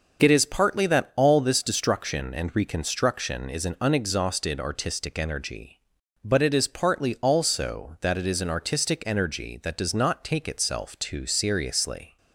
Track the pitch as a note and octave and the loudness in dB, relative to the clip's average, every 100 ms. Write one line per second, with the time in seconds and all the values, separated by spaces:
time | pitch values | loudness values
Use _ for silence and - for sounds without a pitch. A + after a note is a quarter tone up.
0 | _ _ D3 D3 - - G3+ - F#3+ D3+ | _ _ 6 8 4 2 0 2 2 2
1 | - - C#3 D3+ B2+ B2+ - - - G2+ | 2 2 6 6 4 0 0 0 0 0
2 | - D2 C2 C2 E2+ G#2+ G2 E2+ D2+ - | -2 -4 -4 -4 -2 0 0 -2 -4 0
3 | B2+ - - B1 C2 D#2 E2+ - C3 D3+ | 0 0 -6 -6 -6 -4 -6 -2 0 0
4 | G#2 F#2+ F#2 - E2 C#2 C2+ - - - | 0 0 0 -2 -4 -4 -4 -4 -6 -6
5 | - - D#2+ D2 - A1 A1 _ _ _ | -6 -4 -4 -4 -8 -12 -14 _ _ _
6 | _ _ G#2 C3 D3+ C#3+ - - F3 - | _ _ 2 4 4 2 0 0 0 0
7 | C#3 A2 B2+ D#3 D#3+ - B1+ A1 C#2 D#2+ | -2 0 2 4 2 -2 -4 -6 -12 -4
8 | F2+ F#2 F#2 F2+ F2+ E2 - D3 - E3 | -2 0 0 -2 -2 -2 -2 -2 -2 -2
9 | A2 G#2 F2 - A#1 A#1 E2+ - F2+ G#2+ | -2 0 0 -4 -10 -8 -8 -4 -2 0
10 | C3+ - - D#3 - - - A#1 - - | 0 -2 -4 -4 -4 -4 -4 -4 -8 -10
11 | - D2 B1+ - G#2 G2+ C2 - - G1+ | -8 -6 -4 -2 0 0 -2 -2 -4 -6
12 | - _ _ | -12 _ _